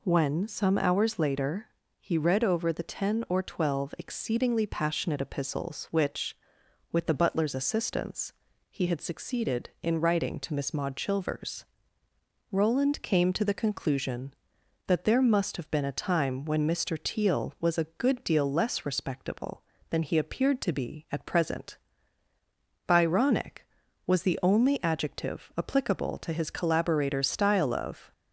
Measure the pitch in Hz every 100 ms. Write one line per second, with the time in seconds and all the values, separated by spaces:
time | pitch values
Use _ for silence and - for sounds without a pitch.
0 | 196 170 147 156 214 - 190 196 180 185
1 | 226 - 151 139 135 180 - _ _ _
2 | - 165 156 202 214 170 170 165 - -
3 | 196 220 - 185 190 - 156 139 139 -
4 | - - - 226 247 233 208 - 151 -
5 | - 147 135 - 139 - - - - 165
6 | 147 - - - _ _ _ _ _ 170
7 | - 139 170 156 156 131 - 220 - -
8 | 53 - - _ _ _ _ - 175 170
9 | - 170 - 240 143 123 - _ 170 165
10 | 165 170 139 - - 143 - 151 139 135
11 | - 196 180 - - - - _ _ _
12 | _ _ _ _ _ 196 214 254 285 285
13 | - 180 180 185 196 196 214 202 - 139
14 | 135 120 135 _ _ _ _ _ - 180
15 | - 240 254 208 202 - 156 151 139 135
16 | - 170 135 131 156 156 151 170 - 160
17 | - - 208 127 113 - 170 165 156 _
18 | 247 262 - 156 143 143 233 - 147 -
19 | - 127 - - - - _ _ _ 165
20 | 156 156 147 - 269 269 - 139 123 151
21 | _ 147 - 175 165 - - - _ _
22 | _ _ _ _ _ _ _ _ - 175
23 | 170 180 277 190 - - _ _ _ _
24 | - 180 190 - 180 214 254 285 170 160
25 | 147 - - - - - - - - 185
26 | 69 - - 156 160 - 165 165 170 151
27 | 139 139 139 - 202 202 139 117 58 -
28 | - _ _